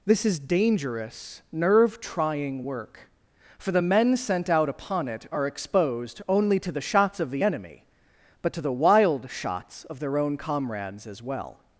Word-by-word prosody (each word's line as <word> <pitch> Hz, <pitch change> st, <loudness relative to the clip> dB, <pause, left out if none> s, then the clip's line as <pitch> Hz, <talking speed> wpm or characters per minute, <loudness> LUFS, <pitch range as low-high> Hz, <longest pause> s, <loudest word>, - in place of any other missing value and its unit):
This 215 Hz, +2 st, +3 dB
is 195 Hz, -7 st, +2 dB
dangerous, 140 Hz, -, -1 dB
nerve 215 Hz, +8 st, +5 dB
trying 145 Hz, -, -3 dB
work, 130 Hz, -5 st, -10 dB, 0.5 s
for 190 Hz, -, -4 dB
the 180 Hz, -1 st, +4 dB
men 215 Hz, +8 st, +4 dB
sent 190 Hz, -8 st, -2 dB
out 160 Hz, -3 st, +4 dB
upon 170 Hz, +2 st, -4 dB
it 110 Hz, -1 st, -8 dB
are 140 Hz, -1 st, -1 dB
exposed 140 Hz, -, -1 dB
only 200 Hz, 0 st, +3 dB
to 185 Hz, -, -6 dB
the 150 Hz, -, -4 dB
shots 200 Hz, +6 st, +2 dB
of 165 Hz, -7 st, -3 dB
the 140 Hz, -, -1 dB
enemy, 125 Hz, -, -2 dB, 0.6 s
but -, -, -1 dB
to -, -, -6 dB
the 140 Hz, -3 st, -2 dB
wild 155 Hz, -, +5 dB
shots 90 Hz, -5 st, -7 dB
of 160 Hz, -5 st, -12 dB
their 145 Hz, -1 st, -2 dB
own 145 Hz, 0 st, 0 dB
comrades 110 Hz, -9 st, -5 dB
as 105 Hz, +2 st, -13 dB
well. 135 Hz, +2 st, -8 dB
150 Hz, 170 wpm, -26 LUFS, 130-195 Hz, 0.6 s, nerve